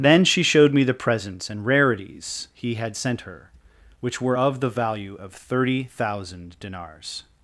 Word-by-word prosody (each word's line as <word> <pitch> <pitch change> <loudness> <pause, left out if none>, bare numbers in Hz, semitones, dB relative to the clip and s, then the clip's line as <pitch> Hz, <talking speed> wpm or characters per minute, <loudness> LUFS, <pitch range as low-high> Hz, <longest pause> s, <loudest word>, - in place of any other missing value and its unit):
Then 160 +6 +7
she 180 +1 +5
showed 150 -3 +6
me 140 -1 +5
the 130 -1 0
presents 100 -8 -3
and 105 -1 -10
rarities 130 -5 0
he 120 -1 -5
had 115 -2 -7
sent 125 0 -3
her, - - -18 0.5
which 125 -1 -5
were 125 0 0
of 130 +1 0
the 130 - 0
value 110 -5 -5
of 95 -1 -17
thirty 130 0 -2
thousand 90 -4 -7
dinars. 85 -6 -12
120 Hz, 170 wpm, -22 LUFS, 100-130 Hz, 0.5 s, Then